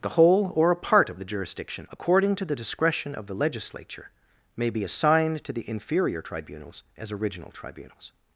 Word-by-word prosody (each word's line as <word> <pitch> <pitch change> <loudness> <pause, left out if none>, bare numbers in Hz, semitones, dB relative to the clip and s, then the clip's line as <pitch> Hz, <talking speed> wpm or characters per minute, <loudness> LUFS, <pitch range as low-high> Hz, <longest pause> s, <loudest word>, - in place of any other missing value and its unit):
The - - -3
whole 180 +4 +6
or 160 +2 +5
a - - +3
part 175 - +4
of 90 0 -12
the 95 - -9
jurisdiction 95 -2 -7
according 195 +3 +2
to 195 - -4
the 150 -5 -3
discretion 145 +5 -1
of 105 - -10
the 100 - -8
legislature, - - -5 0.5
may 120 0 0
be 110 -2 -3
assigned 160 +4 +2
to - - -6
the 115 -1 -7
inferior 110 -2 -2
tribunals - - -11
as 110 -1 -8
original 100 -4 -6
tribunals." - - -15
145 Hz, 180 wpm, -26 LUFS, 105-165 Hz, 0.5 s, whole